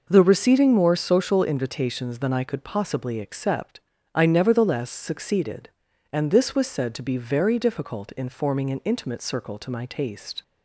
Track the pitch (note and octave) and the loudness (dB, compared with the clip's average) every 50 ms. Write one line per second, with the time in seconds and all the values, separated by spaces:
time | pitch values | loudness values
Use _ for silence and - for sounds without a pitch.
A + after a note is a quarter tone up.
0 | _ _ F3 G3 F3+ F#3 G3 - - B3 B3+ C4 C#4 C4+ B3 G#3 F3 E3+ F3 E3+ | _ _ 6 6 8 8 4 4 6 4 6 6 6 6 6 6 4 4 2 0
1 | - - F3+ F#3 F#3+ - G3+ F#3+ F#3 - D3 C3 C3 C3 - - C3+ B2 - - | 2 2 2 2 2 2 0 0 2 0 -2 -2 -4 -4 -4 -4 -4 -4 -4 -6
2 | B2+ B2 A#2+ A#2+ C3+ C3 C3 B2+ C3 - - C3+ _ - - G#3 G3 - - C3 | -8 -8 -6 -4 -4 -2 -2 -2 -2 -4 -6 -8 _ -4 -4 -4 -2 -2 -4 -4
3 | - B2 A#2 A2 G2+ _ - - - G#3 D#3+ - - _ _ - _ _ _ _ | -4 -6 -6 -6 -8 _ -14 -4 -2 -2 -2 -2 -6 _ _ -20 _ _ _ _
4 | _ _ _ D#3 E3 E3 E3 E3+ F#3 A3 A3+ A3+ A3+ G3 C#3 A#2+ A#2+ - - - | _ _ _ 2 4 4 4 4 4 4 4 4 4 2 0 -2 -4 -8 -12 -14
5 | - - D#3 - - - G#3 F#3+ D#3 G#2+ G#2 - - - _ _ _ _ _ _ | -8 -8 -8 -8 -4 -4 -2 -2 -2 -4 -8 -12 -14 -20 _ _ _ _ _ _
6 | _ _ - D3+ D3+ D3 E3 A#3+ C4 - - C4+ B3+ - - - B2+ A#2+ A#2 - | _ _ -4 -2 0 4 4 4 4 4 -2 -2 -2 -2 -4 -4 -4 -4 -6 -6
7 | B2+ C3+ B2+ B2+ A#2+ A2+ C3+ C#3+ F3 G#3+ A#3+ A#3 A#3+ A#3 - - C#3+ - - G#2 | -6 -4 -4 -4 -4 -2 0 0 2 0 0 0 0 -2 -2 -2 -8 -8 -8 -10
8 | G2+ - - - C3 B2 - - D3+ C#3+ C3+ C#3 C3+ C3+ C3+ C3+ _ G#3 A#3 - | -10 -10 -10 -8 -8 -8 -6 -4 -2 -2 -2 -2 -2 -2 -4 -4 _ -4 -4 -4
9 | - C3+ A#2+ - - - - B2 - - G#2 G#2 - C3 B2 A#2 B2 B2+ - - | -4 -8 -8 -6 -8 -6 -6 -6 -6 -8 -12 -10 -8 -8 -8 -8 -8 -8 -6 -6
10 | C#3+ A#2 G2+ - - - - - _ _ _ _ | -6 -6 -6 -12 -14 -14 -14 -14 _ _ _ _